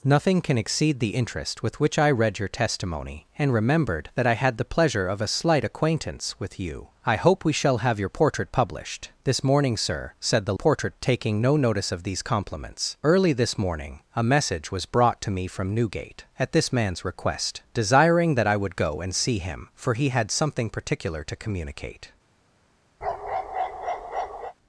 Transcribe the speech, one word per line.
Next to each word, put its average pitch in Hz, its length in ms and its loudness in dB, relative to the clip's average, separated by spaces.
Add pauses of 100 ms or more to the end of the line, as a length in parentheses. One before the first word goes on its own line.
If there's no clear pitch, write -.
Nothing 147 380 4
can 139 160 2
exceed 139 420 0
the 110 140 0
interest - 480 -4
with - 180 -4
which 151 200 2
I 147 100 4
read 110 300 2
your 98 80 -2
testimony, 78 800 -4 (100)
and 143 160 2
remembered 113 640 2
that 123 100 0
I 120 80 4
had 117 240 0
the 120 80 -2
pleasure 120 420 2
of 98 140 -4
a 104 60 -2
slight 160 360 2
acquaintance - 760 -4
with - 200 -8
you. 78 280 -6 (180)
I 113 120 2
hope 180 280 2
we 156 80 2
shall 135 240 2
have 113 220 0
your 95 100 -2
portrait - 420 0
published?' - 600 -4 (140)
'This - 180 0
morning, 135 340 4
sir,' 69 420 -4
said 104 280 0
the 101 80 2
portrait, - 440 0
taking 117 400 0
no 127 160 4
notice 113 380 0
of 87 100 -6
these 92 200 -4
compliments, - 840 -4
'early 180 260 6
this 120 260 0
morning, 78 440 -4 (160)
a 117 60 0
message 113 500 0
was 95 160 -4
brought 120 340 4
to 110 100 -4
me 92 160 -2
from 98 280 -4
Newgate, 110 500 -4 (140)
at 131 140 -2
this - 200 2
man's 104 320 0
request, - 560 -4 (140)
desiring 156 580 6
that 113 140 2
I 104 100 4
would 98 200 -2
go 80 260 0
and 92 120 -4
see 123 220 0
him, 80 380 -8
for - 180 -2
he 135 160 0
had 120 220 0
something 131 400 -2
particular 85 540 -6
to - 100 -8
communicate. 80 760 -8 (2500)